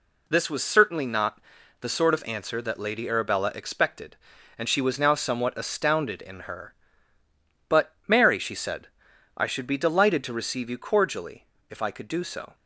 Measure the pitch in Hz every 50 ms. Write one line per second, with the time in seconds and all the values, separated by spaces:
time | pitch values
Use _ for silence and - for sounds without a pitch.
0 | _ _ _ _ _ _ 160 170 - - 151 127 - - - 214 208 - 170 160
1 | 139 123 113 110 107 107 - - _ - - - - _ _ _ - 120 - -
2 | 165 160 156 151 - - 113 104 - - - 117 123 113 - - 104 107 107 107
3 | 120 95 117 113 107 107 104 95 98 101 - 104 - - - - 165 - - -
4 | 85 - - _ _ - - - - - - - 117 - - 143 131 131 127 135
5 | 147 147 151 - - - 123 120 123 123 - - 113 - - - - 151 156 160
6 | 151 117 95 87 - 95 95 92 - - 90 90 101 - _ _ _ _ _ _
7 | _ _ _ _ _ _ _ _ _ _ _ _ _ _ 160 156 - - _ _
8 | _ - 202 247 240 185 113 87 - - 104 - - - 85 - - - _ _
9 | _ _ _ _ _ _ _ - - 113 - - 127 123 139 135 156 165 156 185
10 | 202 214 175 143 - - 117 117 107 - - 131 120 117 123 120 - - - 208
11 | 190 - - 101 87 76 - - _ _ _ _ _ _ 107 - 113 104 - -
12 | 120 110 156 175 175 - - - - - - _ _